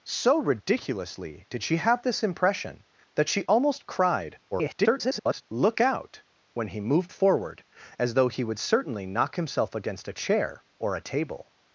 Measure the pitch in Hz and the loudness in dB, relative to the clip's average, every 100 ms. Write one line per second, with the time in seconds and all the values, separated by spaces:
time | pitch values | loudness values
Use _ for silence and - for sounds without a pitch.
0 | - - 233 320 185 117 - 247 - 107 | -8 0 4 4 4 0 2 0 0 -4
1 | 87 - 85 73 - 117 - 165 190 240 | -4 -8 -10 -12 -8 -8 -2 0 2 2
2 | 254 - 202 175 180 185 92 - _ _ | 0 -2 -2 2 0 0 -8 -14 _ _
3 | _ - 151 202 - 220 285 - - - | _ 0 2 0 4 4 4 0 -6 0
4 | 180 127 82 - _ 95 143 - 208 269 | 2 2 -4 -12 _ -2 -2 2 2 2
5 | 254 - - - _ 117 180 - 254 220 | -2 -2 -2 -4 _ 2 2 4 0 0
6 | 80 - _ _ _ - 110 104 104 151 | -8 -20 _ _ _ -6 -4 -4 0 0
7 | 180 - 196 151 85 - _ - - - | 0 2 2 4 -2 -12 _ -20 -20 -4
8 | 120 117 127 131 113 107 - 240 180 107 | 0 2 2 0 -4 -4 0 0 0 -6
9 | 95 101 139 - 165 - 110 110 104 95 | -4 -2 -2 -2 -2 -2 -2 -2 -6 -8
10 | - - - 196 104 - _ _ 107 90 | -10 -8 0 0 0 -8 _ _ -4 -4
11 | - 139 156 156 - _ _ | -4 -4 -4 -8 -14 _ _